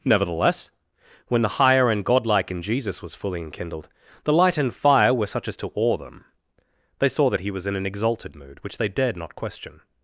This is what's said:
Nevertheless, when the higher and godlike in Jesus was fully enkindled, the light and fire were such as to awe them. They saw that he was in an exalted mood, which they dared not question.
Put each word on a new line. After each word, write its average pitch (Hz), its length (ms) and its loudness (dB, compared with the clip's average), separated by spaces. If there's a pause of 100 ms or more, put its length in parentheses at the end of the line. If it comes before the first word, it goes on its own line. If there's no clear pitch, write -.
Nevertheless, 95 680 2 (560)
when 117 140 2
the 107 180 -2
higher 131 300 4
and 104 140 0
godlike 110 480 0
in 90 120 -4
Jesus 107 400 -4
was 85 120 -12
fully 90 260 -6
enkindled, 80 480 -10 (360)
the 151 100 2
light 175 240 4
and 127 160 0
fire 127 400 4
were 113 120 0
such - 220 -6
as 104 100 -6
to 98 180 -6
awe 110 220 2
them. - 280 -14 (720)
They 135 100 2
saw 135 220 2
that 101 100 0
he 98 100 -4
was 95 160 -6
in 98 100 -2
an 95 100 -2
exalted 101 500 -2
mood, 69 260 -18
which - 160 -10
they 110 100 -2
dared 117 280 0
not 82 200 -10
question. 87 440 -10 (240)